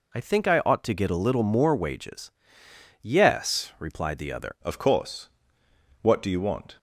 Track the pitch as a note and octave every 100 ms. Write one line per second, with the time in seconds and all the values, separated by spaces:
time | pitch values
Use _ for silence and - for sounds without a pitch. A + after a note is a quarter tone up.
0 | _ A#2 - G#3 G3+ E3+ - - - G2+
1 | F#2+ F2 G#2+ C3 G#2 A2+ D#3 C3+ D#2+ B1+
2 | - - - _ _ - - - - _
3 | G#2 D#3 F3+ A#1 - - - _ D#2+ -
4 | D#2 D2 D2 B1 A#1+ - - - C#3 F#2
5 | - - - _ _ _ _ _ _ _
6 | G#2+ A2 G2+ F2+ G2+ C#2 - -